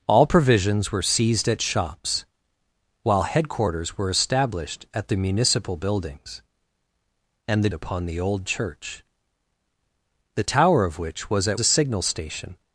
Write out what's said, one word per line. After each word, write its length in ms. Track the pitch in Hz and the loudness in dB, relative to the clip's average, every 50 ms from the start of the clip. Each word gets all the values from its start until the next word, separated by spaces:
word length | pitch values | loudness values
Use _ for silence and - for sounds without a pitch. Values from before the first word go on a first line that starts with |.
| _ | _
All 180 | - 107 113 151 | 4 6 6 6
provisions 680 | - - 175 143 127 120 101 90 101 104 104 98 - | 6 6 4 6 6 4 4 4 2 0 0 -2 -2
were 120 | - 95 87 | -4 -4 -2
seized 440 | - - - 117 113 117 104 - | 0 0 2 2 2 2 2 0
at 140 | 117 110 - | 0 -2 0
shops, 640 | - - - 110 87 80 - _ - - - - - _ _ _ _ _ _ _ _ _ _ _ _ _ _ _ _ | -2 -2 -2 -2 -2 -2 -8 _ -6 -6 -6 -6 -6 _ _ _ _ _ _ _ _ _ _ _ _ _ _ _ _
while 200 | 110 101 95 90 | 2 2 2 2
headquarters 720 | - - 151 165 143 - - 113 90 82 82 82 - - | 2 0 0 0 0 -2 -2 -2 -2 -2 -4 -6 -6 -6
were 120 | - 101 95 | -4 -4 -2
established 800 | 90 - - - 131 131 139 123 98 87 76 - - - - _ - | 0 -2 0 0 2 0 0 0 -2 -6 -8 -8 -12 -14 -16 _ -8
at 160 | 113 - - | -8 -4 -2
the 80 | 110 | -2
municipal 600 | 95 95 95 98 104 127 - - 123 - - 92 | 0 0 0 0 2 2 2 0 0 -2 -4 -6
buildings, 640 | 80 95 98 104 101 82 78 71 73 _ - - - _ _ _ _ _ _ _ _ _ _ _ _ _ _ _ _ _ _ _ _ _ | -4 -2 -2 -2 -2 -4 -6 -12 -14 _ -18 -18 -18 _ _ _ _ _ _ _ _ _ _ _ _ _ _ _ _ _ _ _ _ _
and 160 | - 107 104 104 | 0 0 2 2
the 60 | 104 | 0
Upon 320 | 95 80 - - 98 90 87 | -2 -4 -8 -6 -6 -4 -4
the 160 | 85 82 85 | -4 -4 -2
old 240 | 90 98 101 95 92 | -2 -2 -2 -4 -4
church, 600 | - - - - 90 - _ - - - - _ _ _ _ _ _ _ _ _ _ _ _ _ _ _ _ _ _ _ _ _ _ _ _ _ _ _ | -6 -4 -4 -4 -6 -6 _ -14 -16 -16 -16 _ _ _ _ _ _ _ _ _ _ _ _ _ _ _ _ _ _ _ _ _ _ _ _ _ _ _
the 80 | 110 | -4
tower 420 | 104 - - 135 160 185 180 120 98 | -4 0 2 4 4 6 6 4 2
of 140 | 87 78 - | 0 -2 -6
which 320 | 82 82 - - - - | -8 -8 -8 -10 -4 -2
was 180 | 107 101 92 107 | 0 0 0 0
at 120 | 98 104 | 0 0
a 40 | 113 | 0
signal 380 | - - - 151 135 113 92 | 2 2 2 2 2 0 -2
station. 540 | 82 - - - 80 78 - - - - 92 _ _ _ | -2 -2 -4 -4 -8 -8 -10 -10 -12 -12 -16 _ _ _